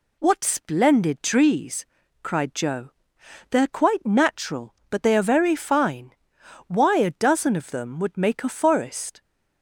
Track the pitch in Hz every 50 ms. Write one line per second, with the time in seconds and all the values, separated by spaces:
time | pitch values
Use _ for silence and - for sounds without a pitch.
0 | _ _ _ _ - 339 392 _ - - - - _ - 156 170 233 294 294 240
1 | 180 160 139 _ - - - 247 302 302 226 139 - - - - - _ _ _
2 | _ _ _ _ - - 185 160 143 139 _ - - 151 135 123 120 139 _ _
3 | _ _ _ _ - - - - - _ - 247 269 - - - 302 370 453 -
4 | _ 220 196 254 311 320 - - - - 156 123 117 - _ _ _ _ - 202
5 | - 226 220 214 196 208 262 302 - - 320 285 - - 277 294 285 190 135 123
6 | 123 127 _ _ _ _ _ _ _ - - - _ _ 175 208 262 370 415 339
7 | 214 180 - _ - 262 320 320 - 294 214 160 - - - 127 120 120 131 156
8 | 196 196 _ 190 185 208 226 - - 254 - - - 311 320 - 120 - - -
9 | - - _ - _ _ _ _ _ _ _ _